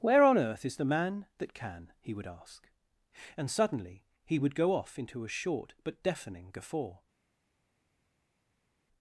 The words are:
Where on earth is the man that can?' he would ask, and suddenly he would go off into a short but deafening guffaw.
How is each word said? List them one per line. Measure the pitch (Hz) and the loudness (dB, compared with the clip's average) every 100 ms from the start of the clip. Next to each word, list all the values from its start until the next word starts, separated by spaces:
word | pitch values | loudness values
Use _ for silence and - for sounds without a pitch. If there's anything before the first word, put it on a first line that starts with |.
Where | 226 277 | 6 8
on | 277 | 8
earth | 240 117 110 | 8 4 -2
is | 135 - | -6 -2
the | |
man | 135 156 180 202 196 _ | 0 2 0 -4 -12 _
that | - | -10
can?' | - 117 87 82 _ | -8 -10 -10 -16 _
he | - | -10
would | 104 | -8
ask, | 92 87 - - _ _ _ _ _ - - - | -10 -14 -18 -20 _ _ _ _ _ -20 -16 -8
and | 139 | -4
suddenly | - 214 139 90 95 _ _ | 2 2 0 -8 -16 _ _
he | - 160 | -2 2
would | 143 | 2
go | 139 175 | 2 2
off | 190 - - | 2 -2 -10
into | 117 120 | -8 -8
a | 113 | -8
short | - 185 139 - - | -6 -4 -4 -6 -10
but | 160 - | -10 -4
deafening | 185 160 - 87 90 | -6 -4 -10 -14 -14
guffaw. | 92 - 160 113 92 _ _ _ _ _ _ _ _ _ _ _ _ _ _ _ _ _ _ _ _ | -14 -8 -6 -6 -12 _ _ _ _ _ _ _ _ _ _ _ _ _ _ _ _ _ _ _ _